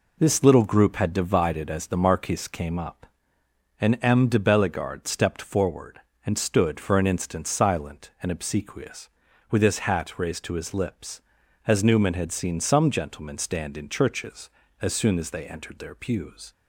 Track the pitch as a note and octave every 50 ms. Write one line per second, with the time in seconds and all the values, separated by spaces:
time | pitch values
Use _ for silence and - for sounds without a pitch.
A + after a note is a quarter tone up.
0 | _ _ _ _ D#3+ D#3 - - - C#3 C3 B2 A2 G2 - G#2 G#2 F#2+ - -
1 | G#2 E2 F2 G2 F2+ F2 G2 F2+ E2+ E2+ D#2+ D#2 D#2 D2 D#2 D#2 - - F#2 F2+
2 | F2+ F#2 F#2 - - - F2+ - - - - - E2+ E2 E2 F2 E2 - - _
3 | - _ _ _ _ _ _ _ _ _ _ _ _ _ _ _ G#2+ G#2+ A#2+ -
4 | - A#2+ B2 B2 B2+ A#2+ A2 G#2+ F#2 A2 G#2 G#2+ G2+ E2+ D2+ D2+ D2 C2 C#2 -
5 | _ - - - G#2+ F#2 - - - - - G#2 G2 F2+ D#2 C#2 A#1+ - - -
6 | _ _ _ _ _ G#2 G#2 - - - - A2+ F#2 D#2+ C#2+ - - - G2+ G2
7 | F#2+ F#2+ F#2 F2 - - - D#2+ D#2 - - - A2 G2+ F2+ D#2 D2 C#2+ D2 -
8 | - - _ _ - F2+ F2 - - - - G#2 - - - - - - - -
9 | - _ _ _ _ _ _ _ _ _ - G#2+ G#2 G#2 - - - - G2 E2+
10 | D#2 - - - F2+ E2+ D#2+ - - - F2 E2 D#2+ - - G2 F2+ - _ _
11 | - - - - _ _ _ _ _ _ _ _ _ - A2 G2+ G2+ A2+ A2+ A2
12 | G#2 F#2 F2 F#2 E2+ E2 - - - F2+ E2+ E2 - - C#3 D3+ D#3+ D3+ - F#2+
13 | D#2 C#2 - - D2+ D2 C#2+ C#2 - - F2+ E2 D2+ D2 C#2+ D2+ D2 D2 - -
14 | C#3 A#2+ - - - A2 _ - - - _ _ _ _ _ _ - F#2 - -
15 | - A2+ F#2 E2+ D#2+ - - E2 D2+ - F2 D#2+ - - - - - D2+ D#2 _
16 | - - A#2+ G2 D2+ - - - - - _ _ _